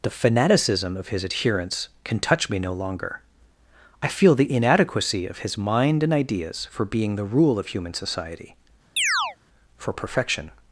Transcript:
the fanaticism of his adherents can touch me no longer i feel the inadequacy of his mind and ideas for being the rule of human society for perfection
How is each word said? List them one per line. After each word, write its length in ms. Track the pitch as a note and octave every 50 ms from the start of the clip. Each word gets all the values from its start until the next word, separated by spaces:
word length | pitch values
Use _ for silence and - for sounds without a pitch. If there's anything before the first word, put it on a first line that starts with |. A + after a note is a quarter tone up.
| -
the 60 | G#2+
fanaticism 880 | - - - A#2 A2+ A#2 C3 F3 G#3 - - - G#2 F2+ F#2+ F2+ F#2
of 120 | F#2 F#2 -
his 140 | G#2+ F#2 F#2
adherents 640 | F2+ - - - B2 G#2+ F#2 F2 F#2 - - - - _ _ _
can 160 | - A2+ G#2
touch 300 | - - E3+ E3 - -
me 80 | G#2
no 160 | F#2+ F2+ F#2 F2+
longer 480 | F#2 F#2+ F#2+ F#2+ F2 - F2+ - - _ _ _ _ - _ _ _ _ _ _ - - - _ _
i 60 | -
feel 260 | C#3+ - - G3 F#3 D3
the 180 | A#2+ C#3+ -
inadequacy 760 | C#3 A#2+ A#2 A#2+ D3+ G3 F3+ - - A2 - - - F#2+ F2
of 120 | - - -
his 200 | - G#2 -
mind 460 | G#2+ G2+ G#2 G#2+ A#2 C3 D3 D#3 D3+ D#3
and 100 | D#3+ D#3+
ideas 540 | D3 C3+ B2+ A2 F2+ D#2+ E2 - - - -
for 140 | - - A2
being 300 | G2+ - A2+ A2 G#2 G#2
the 100 | G2+ G#2
rule 340 | G2 A2+ C#3 E3 D3+ A#2+ G2
of 80 | F#2+
human 260 | - - G2+ E2+ F2 E2+
society 640 | - - - - F#2+ E2 E2 E2+ - - - - _ _ _ _ _ _ _ _ - - - - - C4+ A#3+ - _ _ _ _ _ _ _ _
for 160 | _ - -
perfection 580 | - - - - - C3 A#2+ - - - D2+ D#2 - - _ _